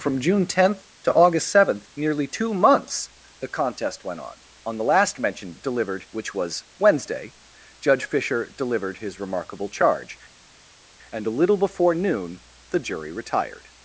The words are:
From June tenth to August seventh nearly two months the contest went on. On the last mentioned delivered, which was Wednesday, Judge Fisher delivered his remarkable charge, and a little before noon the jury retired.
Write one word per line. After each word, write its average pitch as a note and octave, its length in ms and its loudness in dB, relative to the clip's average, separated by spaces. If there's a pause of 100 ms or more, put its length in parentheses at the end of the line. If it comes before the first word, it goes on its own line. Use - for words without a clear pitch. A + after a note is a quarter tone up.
From C3+ 160 -2
June F3+ 300 2
tenth G3 400 2 (160)
to C3 100 0
August E3+ 380 4
seventh D3 440 4
nearly D3 300 -2
two A3 300 -4
months - 560 2 (280)
the C3 80 -6
contest A#2+ 560 -4
went F2+ 160 -8
on. B1+ 220 -16 (240)
On A2+ 140 -4
the A2 40 -2
last E3+ 360 2
mentioned G2 360 -4
delivered, G2 600 -4
which A2 200 -8
was F2+ 300 -4 (160)
Wednesday, A#2+ 560 0 (460)
Judge C3+ 240 2
Fisher B2 420 -2
delivered G#2 520 -4
his G2 200 -8
remarkable G2 500 -6
charge, F#2+ 480 0 (960)
and A2 160 -6
a A2+ 100 -2
little F3+ 200 4
before F3 360 2
noon A2 480 -2 (280)
the - 100 -2
jury D#2+ 320 -6
retired. E2 600 -6 (140)